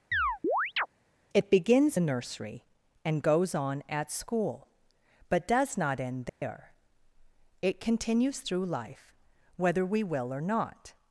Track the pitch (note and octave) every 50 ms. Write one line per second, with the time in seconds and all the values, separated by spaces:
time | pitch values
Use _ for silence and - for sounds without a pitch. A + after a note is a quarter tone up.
0 | _ _ - C6+ C6+ C6+ A5+ G5 - G4 D5+ - - C6+ - - - - _ _
1 | _ _ _ _ _ _ - G#3 G3 - G3+ F#3+ E3 - A#3+ C4 D4 D4+ - F3+
2 | F3 D3+ C3+ B2 - - - - - - B2+ B2 _ _ _ _ _ _ _ _
3 | _ D#3+ D#3 D3+ - D#3+ D3+ E3 F#3 F3+ - D#3 C#3 C#3 C#3 C#3+ - - D3+ D3
4 | D3+ - - - - - A#3+ A3+ G#3 D#3 A2+ B2+ - _ _ _ _ _ _ _
5 | _ _ _ _ - _ F3+ F3 E3+ - A#3 B3+ C#4+ - - G3+ E3 C#3+ C3+ C3
6 | C3 B2+ B2+ B2+ B2 - _ _ D3 A#2+ G#2+ - - - _ _ _ _ _ _
7 | _ _ _ - - - _ _ - _ _ _ - F#3+ F#3 - - A3+ A3+ A3
8 | - A3+ A3+ A#3 B3 C#4 C4+ - - - F#3 F3+ F#3+ F3+ D#3+ B2 A2 G2+ C3 -
9 | - - _ _ _ _ _ _ _ _ _ - F3+ F3+ E3 F#3 F#3 F3+ G#3 A3
10 | G#3+ F3+ D#3 C3+ B2 B2 C3 C3+ D#3 F#3 A3+ A3+ D#3+ G2+ - - _ - - _
11 | _ _